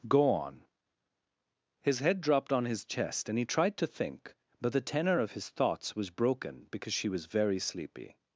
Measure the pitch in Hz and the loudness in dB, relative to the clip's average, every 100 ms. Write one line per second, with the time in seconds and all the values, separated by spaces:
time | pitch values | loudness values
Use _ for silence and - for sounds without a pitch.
0 | 113 139 143 90 69 67 _ _ _ _ | 6 6 6 2 -2 -10 _ _ _ _
1 | _ _ _ _ _ _ _ _ - 123 | _ _ _ _ _ _ _ _ -2 2
2 | 143 196 147 143 - 131 120 110 - - | 0 2 2 2 2 0 0 -4 -4 -4
3 | 85 - - 113 120 - 185 - 165 - | -2 -4 -2 -2 0 2 0 0 -6 -2
4 | 85 67 - _ _ _ 123 131 127 147 | -6 -6 -18 _ _ _ 0 0 0 -2
5 | 175 170 110 104 - - 123 82 - 110 | 2 2 0 -4 -12 0 0 0 -6 -4
6 | 95 87 120 131 76 65 - 104 - - | -6 2 2 2 -6 -12 -10 -8 -6 -4
7 | 107 92 80 107 107 95 - 90 76 62 | -2 -2 0 0 2 0 -2 -6 -8 -10
8 | 55 _ _ | -16 _ _